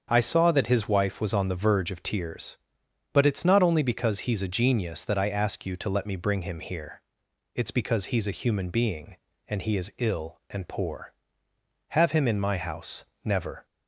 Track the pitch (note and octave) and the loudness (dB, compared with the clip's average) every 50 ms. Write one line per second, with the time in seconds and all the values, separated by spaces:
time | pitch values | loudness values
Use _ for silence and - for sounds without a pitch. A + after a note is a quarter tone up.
0 | _ - - B2 A#2+ - - E3+ E3 E3+ D#3 C#3+ A2+ - B2 A#2 G#2+ - G#2 G2 | _ 4 2 4 4 4 4 4 4 6 4 4 4 4 2 2 2 2 2 2
1 | G2 G2 - - G#2+ G2+ A2+ G2+ F#2+ F#2+ F#2 F2+ G2 G#2+ G#2 G2 F2+ - F2+ - | 2 2 -2 -2 -2 0 0 0 0 0 -2 2 2 2 2 2 0 -2 -8 -8
2 | _ - - F#2+ F2 E2 D#2+ - - - - _ _ _ _ _ _ _ _ _ | _ -4 -4 -2 -4 -4 -8 -8 -10 -10 -10 _ _ _ _ _ _ _ _ _
3 | _ _ _ C#3+ C3+ C#3+ - - - F3 F#3+ G3+ F#3 F3 E3 D#3+ C#3 B2 A2+ - | _ _ _ 4 4 4 0 2 2 4 4 6 6 4 4 2 2 0 -2 0
4 | - A2+ G#2 - - B2+ A#2 F#2 G2 F2+ F2+ - A#2+ C3 C3 G#2+ F2+ E2+ E2 - | 0 0 0 0 -2 -2 -2 0 -2 -2 0 2 2 2 2 2 0 -2 -4 -4
5 | - - G2+ F#2+ G2 G#2 G2 G#2 G#2+ G2+ - - - F#2+ F#2 - - G2+ F#2+ G2 | -2 -2 0 0 0 0 0 0 0 0 0 -2 -2 -6 -6 -4 -4 -2 -2 -2
6 | - G#2 G2 F2 - G#2 G2+ G2 E2+ F2+ E2+ E2 - - F#2 E2 D2+ D2 - - | -2 -2 -6 -2 0 0 0 0 -2 -6 -8 -8 -8 -8 -8 -10 -10 -12 -16 -18
7 | _ _ _ _ _ _ _ _ _ _ _ - A#2 - - B2+ - - A#2+ G#2 | _ _ _ _ _ _ _ _ _ _ _ -4 -4 0 -2 -2 -2 0 0 0
8 | - - - A#2 G2 G#2 F#2+ - - A#2+ A2 G2+ F#2 F2 E2+ A2+ A#2+ A2 F2 D#2 | 0 0 0 0 0 -2 -4 -2 -2 0 0 0 -2 -2 -2 0 0 0 -2 -6
9 | D2 - - _ _ _ _ _ _ - G#2+ G2 - A2+ G#2+ F#2+ F2+ - _ - | -10 -16 -20 _ _ _ _ _ _ -6 -6 -4 -2 0 0 0 -2 -4 _ -2
10 | A#2 A2+ F#2+ E2 D#2+ D#2+ - _ _ _ - G2+ F2+ - - - F#2+ E2 D2+ - | -2 -2 0 -2 -6 -8 -12 _ _ _ -8 -8 -8 -6 -4 -4 -4 -4 -4 -8
11 | - - _ _ _ _ _ _ _ _ _ _ _ _ _ _ _ _ - D3+ | -14 -18 _ _ _ _ _ _ _ _ _ _ _ _ _ _ _ _ 2 2
12 | E3+ D#3+ - D#3 C#3+ B2 G#2+ G2+ G2+ G2+ G2+ F2 D#2+ E2+ D#2+ E2+ - - - - | 2 4 2 2 2 2 2 2 2 0 0 -2 -2 -6 -6 -6 -4 -4 -4 -4
13 | - _ _ _ _ A2 G2+ F#2 E2 E2 C#2 - _ _ _ _ _ | -6 _ _ _ _ 0 0 0 0 -4 -10 -10 _ _ _ _ _